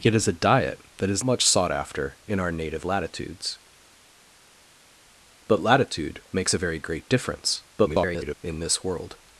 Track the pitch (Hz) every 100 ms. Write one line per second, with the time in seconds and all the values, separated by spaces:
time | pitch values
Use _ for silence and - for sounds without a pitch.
0 | 120 107 104 85 104 117 76 - - -
1 | 98 98 127 123 - 104 87 71 69 -
2 | 69 - - 98 87 82 80 78 87 98
3 | 82 - - 85 - - - - - -
4 | - _ - - - - - _ _ -
5 | - - - - - 107 104 135 113 -
6 | 73 - - 95 92 92 87 80 - 80
7 | - 127 - - - - - - 104 95
8 | 87 85 73 73 85 80 82 - 95 85
9 | 90 - -